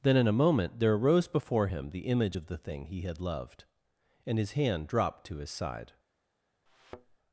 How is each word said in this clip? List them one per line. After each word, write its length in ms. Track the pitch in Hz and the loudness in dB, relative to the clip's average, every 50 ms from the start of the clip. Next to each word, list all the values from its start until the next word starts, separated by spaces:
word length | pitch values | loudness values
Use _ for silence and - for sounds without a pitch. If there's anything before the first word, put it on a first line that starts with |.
| - | 4
Then 140 | 139 131 | 4 4
in 100 | 131 120 | 6 4
a 60 | 110 104 | 4 4
moment 460 | 117 151 175 165 113 87 - - 117 | 4 4 4 4 2 0 -2 -2 2
there 140 | 113 110 107 | 2 2 4
arose 340 | 104 117 139 165 175 170 | 4 4 4 4 4 2
before 400 | - - 151 - - 123 110 101 | 0 -4 -4 -2 0 0 0 2
him 240 | 87 85 73 69 73 | 0 0 -4 -6 -6
the 180 | 85 92 - | -8 -8 -2
image 300 | 123 123 123 113 98 87 | 0 2 2 2 0 -2
of 100 | 92 78 | -6 -6
the 120 | - 90 | -6 -10
thing 280 | 82 _ 95 78 71 69 | -10 _ -10 -10 -10 -10
he 160 | 76 95 92 | -10 -8 -6
had 180 | 87 90 82 78 | -6 -6 -6 -6
loved, 460 | 90 90 80 69 62 - - - - _ _ _ _ _ _ _ _ _ _ _ _ | -6 -6 -4 -6 -8 -12 -16 -20 -20 _ _ _ _ _ _ _ _ _ _ _ _
and 120 | 127 113 | -4 -2
his 140 | 110 107 98 | -2 -2 -2
hand 360 | - 143 147 123 95 78 78 | -2 -2 0 0 0 -2 -4
dropped 380 | - - 117 98 80 - - _ | -2 0 0 0 0 -4 -10 _
to 120 | - 87 | -12 -10
his 120 | 73 71 - | -10 -10 -10
side. 440 | - - 90 73 60 57 57 - _ _ _ _ _ _ _ _ _ _ _ _ _ _ _ _ _ _ _ - - 123 _ _ _ _ _ _ | -8 -8 -6 -6 -6 -10 -12 -16 _ _ _ _ _ _ _ _ _ _ _ _ _ _ _ _ _ _ _ -20 -20 -20 _ _ _ _ _ _